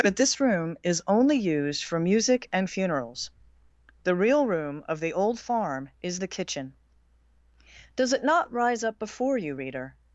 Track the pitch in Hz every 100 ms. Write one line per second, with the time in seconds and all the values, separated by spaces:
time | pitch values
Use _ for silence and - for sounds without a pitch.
0 | 208 196 269 - 269 185 165 165 180 170
1 | - 208 269 285 190 151 143 147 - 170
2 | 170 220 214 247 - 185 190 - 190 147
3 | 117 127 - _ - _ _ _ _ _
4 | 180 180 214 294 262 170 147 147 - 156
5 | 165 175 208 233 - 233 185 135 139 _
6 | 180 180 190 - 175 143 135 _ _ _
7 | _ _ _ _ _ _ _ - - -
8 | 254 262 269 330 - 240 240 233 226 220
9 | 214 - 254 262 156 135 135 131 131 -
10 | _